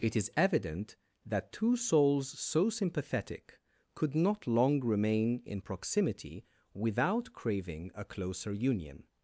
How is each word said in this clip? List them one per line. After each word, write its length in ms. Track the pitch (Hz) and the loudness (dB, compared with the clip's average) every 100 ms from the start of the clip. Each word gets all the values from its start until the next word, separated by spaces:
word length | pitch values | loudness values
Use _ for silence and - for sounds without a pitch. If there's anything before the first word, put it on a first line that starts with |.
It 140 | 113 | 2
is 160 | 110 98 | 0 0
evident 600 | - 190 120 82 80 107 - _ _ 110 | 0 2 2 0 -6 -6 -12 _ _ -4
that 260 | 104 - | -4 -4
two 240 | - 226 | -2 0
souls 540 | 247 - 160 143 143 135 | 2 4 4 6 4 -2
so 400 | - - 156 220 | -8 -2 2 2
sympathetic 880 | - 185 160 - 117 - - - - _ _ _ | 0 -2 -2 -2 -4 -4 -10 -12 -20 _ _ _
could 200 | - 151 | -4 0
not 320 | 147 180 208 - | 2 2 0 0
long 320 | 117 131 143 | 4 4 4
remain 640 | 123 104 107 110 113 120 | 2 2 4 4 2 0
in 140 | - 98 | -4 -8
proximity 880 | - 95 - 208 170 - - 82 - _ _ | -6 -8 -2 0 0 -2 -8 -12 -16 _ _
without 580 | 98 110 107 151 226 240 | -4 -2 2 0 0 -4
craving 580 | - 123 101 90 78 90 | -6 -2 -2 -2 -8 -8
a 100 | - | -10
closer 500 | 101 - 92 92 107 | -10 -4 -4 -4 -6
union. 520 | 101 127 110 73 67 - _ | -2 0 0 -4 -12 -20 _